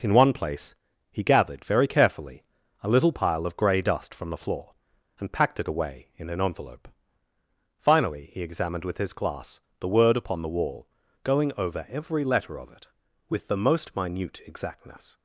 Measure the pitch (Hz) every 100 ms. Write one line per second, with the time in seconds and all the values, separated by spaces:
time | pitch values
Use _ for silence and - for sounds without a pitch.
0 | 107 110 135 - 80 71 - _ _ _
1 | _ - 98 131 90 71 - 107 139 156
2 | 117 - 71 65 _ _ _ _ 104 123
3 | 165 - 90 80 87 - 104 95 92 82
4 | - - 85 85 - 78 - _ _ _
5 | _ _ 98 - 151 - 85 78 76 67
6 | _ - 82 85 95 82 65 60 - _
7 | _ _ _ _ _ _ _ _ - 156
8 | 101 73 71 95 87 85 87 85 90 -
9 | 98 - 90 71 - - _ _ 92 110
10 | 117 120 - 85 80 85 78 62 - _
11 | _ _ - 139 147 131 92 82 73 139
12 | 160 160 135 123 - 73 62 58 - _
13 | _ _ _ 104 - 98 113 165 - -
14 | 90 92 87 - - - 87 - - -
15 | - -